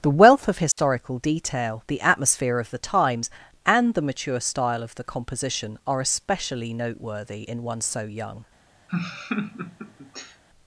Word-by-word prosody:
The 150 - +4
wealth 225 - +10
of 205 -4 +1
historical 135 -5 0
detail, 125 -6 -3
the 145 -3 -5
atmosphere 135 -7 +4
of 115 -4 -5
the 125 - -8
times, 120 -1 +1 0.4
and 235 0 +6
the 175 - 0
mature 135 -2 -3
style 120 0 -1
of 115 0 -12
the 125 - -11
composition 120 -3 -5
are 135 -1 -1
especially 130 -6 -2
noteworthy 110 -3 -8
in 115 +2 -9
one 115 -1 -7
so 110 - -1
young. 110 0 -11
125 Hz, 135 wpm, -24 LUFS, 115-140 Hz, 0.4 s, wealth